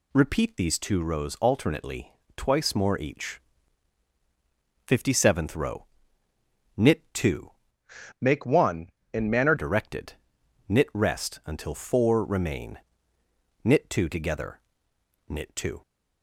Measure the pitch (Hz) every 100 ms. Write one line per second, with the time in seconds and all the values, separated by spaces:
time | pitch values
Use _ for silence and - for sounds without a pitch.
0 | _ 135 139 - 226 - 85 - - 98
1 | 82 78 73 - 120 135 - 76 - 64
2 | - _ _ - - 143 - 107 98 92
3 | 73 - - - _ _ _ _ _ _
4 | _ _ _ _ _ _ _ _ - 127
5 | - 127 107 82 80 80 67 - - _
6 | _ _ _ _ _ _ _ - 117 156
7 | _ - 107 80 - _ _ _ _ -
8 | - - 123 147 117 156 131 82 85 _
9 | _ 113 110 117 143 156 73 104 - -
10 | - - _ _ _ _ - 107 147 104
11 | 104 - - - - 80 - - - 127
12 | 117 113 98 98 85 67 58 107 _ _
13 | _ _ _ _ _ _ 107 151 _ -
14 | 82 85 78 76 - - _ _ _ _
15 | _ _ _ 78 71 - 76 - _ _
16 | _ _